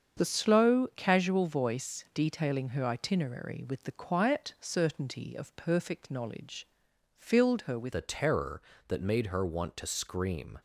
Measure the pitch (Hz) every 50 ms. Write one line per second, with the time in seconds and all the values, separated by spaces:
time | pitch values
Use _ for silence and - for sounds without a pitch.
0 | _ _ _ - 175 - - - - 220 214 220 226 233 247 254 254 - _ -
1 | - 196 185 185 180 180 185 190 185 165 151 143 127 117 113 131 - - - -
2 | - _ _ - 151 156 - - 165 143 139 135 131 131 117 143 131 120 117 -
3 | - - 196 185 151 123 123 - - - - - - 123 135 - _ - - -
4 | - - 175 175 202 254 294 - _ - - _ - - - 180 170 156 - -
5 | 143 123 - 123 - 143 120 - 147 - _ - - 170 170 175 - - 175 _
6 | - - 135 127 120 110 - - - 131 - - - _ _ _ _ _ _ _
7 | _ _ _ _ - - 226 233 247 247 247 220 - - 123 117 117 127 - 87
8 | - - - - 139 156 135 85 69 67 73 - _ - - - _ - 95 -
9 | 90 98 107 120 120 95 90 92 98 87 80 85 87 - - - - - - -
10 | - - - 92 92 95 90 76 - - 52 -